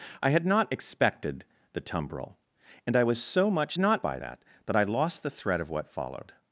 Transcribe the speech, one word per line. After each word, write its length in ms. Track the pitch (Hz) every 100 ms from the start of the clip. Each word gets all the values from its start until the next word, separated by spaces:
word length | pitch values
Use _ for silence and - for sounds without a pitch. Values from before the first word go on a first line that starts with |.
| - -
I 80 | 135
had 160 | 160
not 260 | 170 208 -
expected 720 | 147 - - 117 - 80 67 - _ _
the 80 | 87
tumbril, 540 | - 87 69 71 - - _ _ - -
and 100 | -
I 80 | 123
was 180 | 117 117
so 280 | - 180 202
much 260 | 180 147 170
not 260 | 196 220
by 200 | 78 65
that 220 | 62 60 _ _ -
that 100 | 104
I 80 |
lost 380 | 101 117 165 -
the 80 | 143
thread 300 | - 104 87
of 100 | 78
what 180 | 78 73
followed." 460 | - 65 65 - _ _